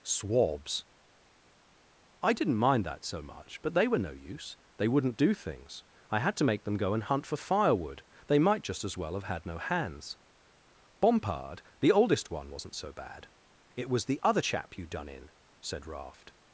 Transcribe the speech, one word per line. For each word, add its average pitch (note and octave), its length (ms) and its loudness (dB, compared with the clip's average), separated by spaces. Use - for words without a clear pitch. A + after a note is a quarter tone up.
"Swabs." F#2+ 800 0
"I A3 120 4
didn't F3 240 2
mind B2 260 4
that C#2 220 -8
so D#2+ 160 -8
much, - 400 -16
but - 100 -4
they F#3 160 2
were A3+ 100 2
no F#2 120 -2
use, C#2 480 -14
they G#2 100 2
wouldn't B2+ 300 2
do E3+ 160 4
things. D2 500 -8
I G#2+ 80 2
had D#3 180 0
to - 80 2
make G#2+ 200 2
them G#2 120 0
go G2 160 0
and A2 100 0
hunt C#3 240 -2
for D3 120 -4
firewood, A#2+ 640 0
they D3 120 4
might G3 220 4
just - 240 -8
as G2+ 140 -6
well E2 160 -4
have F#2+ 100 -6
had F2+ 220 -6
no E2+ 100 -6
hands. G2+ 640 -4
Bompard, F#2+ 600 2
the D3+ 120 6
oldest G3+ 380 4
one C#2+ 200 -8
wasn't - 240 -12
so D2 180 -10
bad" - 380 -14
"It B2+ 120 -6
was B2 160 2
the C3+ 180 -2
other G#3 200 4
chap - 360 -4
you E2+ 120 -8
done D2+ 200 -8
in," C2+ 220 -14
said D2 260 -8
Raft. C#2 460 -14